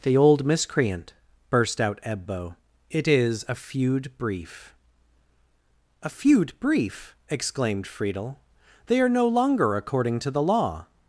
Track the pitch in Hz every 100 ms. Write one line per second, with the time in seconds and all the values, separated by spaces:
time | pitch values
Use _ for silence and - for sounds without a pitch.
0 | 135 131 147 147 135 160 - - 117 90
1 | - _ _ _ _ 123 113 - 110 101
2 | 113 104 90 92 87 85 _ _ _ 160
3 | 160 139 117 113 - 120 - 135 127 131
4 | 131 - 120 92 82 - - _ _ _
5 | _ _ _ _ _ _ _ _ _ _
6 | 156 - 277 277 156 - 262 311 104 -
7 | - _ _ 143 - - 117 98 95 -
8 | 101 95 113 139 _ _ _ _ - 254
9 | 254 247 240 233 269 262 117 101 - 135
10 | 120 117 139 139 156 220 127 80 - _